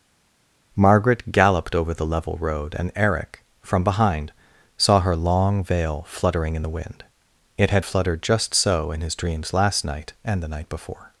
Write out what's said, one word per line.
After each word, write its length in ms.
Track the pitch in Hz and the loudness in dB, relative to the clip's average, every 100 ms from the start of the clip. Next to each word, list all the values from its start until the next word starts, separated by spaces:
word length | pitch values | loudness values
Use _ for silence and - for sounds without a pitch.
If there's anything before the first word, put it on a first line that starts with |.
| _ _ _ _ _ _ _ 104 | _ _ _ _ _ _ _ 4
Margaret 560 | 98 104 113 120 - | 6 6 4 0 0
galloped 440 | 98 98 90 - 85 | 4 4 2 0 -2
over 160 | 82 | -2
the 140 | 80 78 | -4 -2
level 320 | 80 82 82 | -2 -4 -6
road, 340 | 82 76 73 | -4 -4 -6
and 180 | 85 87 - | -6 -6 0
Eric, 480 | 104 80 - - _ _ | 0 0 -6 -16 _ _
from 220 | - 95 | -2 0
behind, 480 | 92 95 107 80 76 _ _ _ _ - | 0 2 0 0 -6 _ _ _ _ -4
saw 220 | - 98 | 4 4
her 160 | 90 82 | 4 0
long 460 | 85 90 95 101 | 2 2 2 0
veil 440 | 90 87 80 73 - | 0 -2 -2 -4 -10
fluttering 480 | - 92 85 80 80 | -2 0 0 -2 -4
in 80 | |
the 60 | 78 | -4
wind. 360 | 80 - - - _ _ _ _ - | -6 -10 -14 -20 _ _ _ _ 0
It 140 | 101 | 2
had 140 | 101 | 2
fluttered 400 | - 95 90 80 | 2 0 0 -2
just 320 | - 110 - | 0 0 0
so 380 | - 104 85 78 | 0 2 0 -2
in 80 | 80 | -4
his 160 | 85 - | -6 -4
dreams 380 | 87 80 78 | -4 -4 -2
last 320 | 92 101 - | 2 2 0
night 280 | 78 73 - - | -6 -8 -12 -12
and 180 | - 98 | -4 -4
the 60 | 80 | -4
night 200 | 76 76 | -8 -8
before. 440 | 76 - - - _ | -10 -10 -14 -18 _